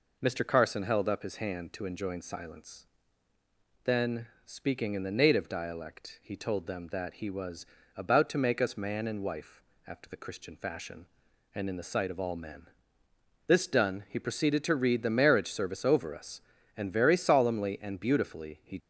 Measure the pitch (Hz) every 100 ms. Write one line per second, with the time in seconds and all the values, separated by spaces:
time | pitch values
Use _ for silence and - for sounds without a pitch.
0 | _ _ 127 - 120 135 113 107 95 110
1 | 98 101 98 - 107 90 85 - 95 90
2 | 95 87 - 87 85 80 - - _ _
3 | _ _ _ _ _ _ _ _ - 120
4 | 120 117 113 _ - - 139 127 110 101
5 | 95 107 156 117 - 90 85 82 80 -
6 | - - - 95 - 101 87 90 85 95
7 | 90 - 107 95 92 82 - - _ -
8 | 92 127 156 147 127 123 123 - 101 104
9 | 113 107 98 78 - - _ _ - 90
10 | - - - - - 78 95 82 - 87
11 | 90 _ _ _ _ 110 98 90 85 113
12 | 95 87 92 85 80 76 78 _ _ _
13 | _ _ _ _ - 175 - 123 101 95
14 | - 117 - - 151 147 147 147 127 120
15 | 113 113 147 120 87 - 92 92 123 151
16 | 80 73 - - _ _ _ - 101 101
17 | 131 175 - 147 120 113 101 92 104 98
18 | 117 139 101 82 78 76 _ 95